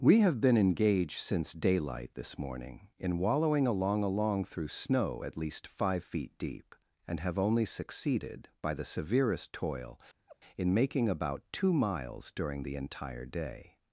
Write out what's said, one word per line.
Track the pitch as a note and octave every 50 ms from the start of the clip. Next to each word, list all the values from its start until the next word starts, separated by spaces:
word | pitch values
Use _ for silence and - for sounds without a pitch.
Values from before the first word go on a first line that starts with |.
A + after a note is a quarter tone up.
| -
We | C3 G3 A#3
have | G#3+ F#3 C#3+ A2+
been | G#2+ C3 A#2+
engaged | A2 G2+ F#2 E2+ - G#2+ G#2+ G2+ F#2+ F2+ D#2 - -
since | - - G2+ E2+ D#2 - -
daylight | E2 - F#2+ F#2 F2+ D2+ C#2+ B1 A#1 A#1+ B1+ _
this | - A#1+ - -
morning | - C#2+ C2+ B1+ B1+ B1 B1+ B1 G#1+ - - _
in | _ - F2+ F2 E2+
wallowing | F2+ G#2 B2+ D3+ D#3+ D#3 D3+ D3 C3+
along | B2+ G#2+ F#2+ F#2 G2 G#2 G#2 G#2
along | G2 F#2+ G#2 G#2+ G#2+ G2+ G2 F#2
through | - - F2+ D#2 D2
snow | - - - - B2+ C3 G#2 D2+ A#1+ A1+ -
at | C#2+ -
least | D#2+ D#2+ D#2 - - -
five | - _ - G#2+ F#2+ F#2 F2+
feet | - _ - D#2+ C#2 - _ _
deep, | - D2 A#1 G1+ _ _ - _ _ _ _ _ _
and | - F2+ D#2
have | D#2+ F#2 E2+
only | G2 F#2+ G#2+ A2+ A#2 A2+
succeeded, | - - - E2+ - - - - D3 C3 G2+ - B1+ A1 - - - _ _
by | - D#2 D#2
the | - D2
severest | - - F#2 D#2+ D#2+ A2+ C3 C3+ A#2 F#2 D2+ - -
toil, | - - F#2+ D#2+ C#2+ B1+ B1 A#1 A1+ _ - - _ _ _ _ - _ - - _
in | - F#2 F2+
making | F#2 A2 C3+ C#3 - C#3+ A#2 G#2+
about | F2+ D2+ E2 D2 C#2 C#2 _ _
two | - - - F#3+ F3
miles | D3+ A#2+ G#2 F#2 D2+ B1+ A#1+ G#1+ G#1+ G#1+ -
during | _ - D#2+ D2+ C#2+ C#2+
the | C2+ D2 C#2
entire | C#2+ C#2 C#2+ - - D2+ C2+ B1 A#1+ B1+
day. | C2 - E2+ D#2+ C2+ A1 G#1+ - - _ _ _ _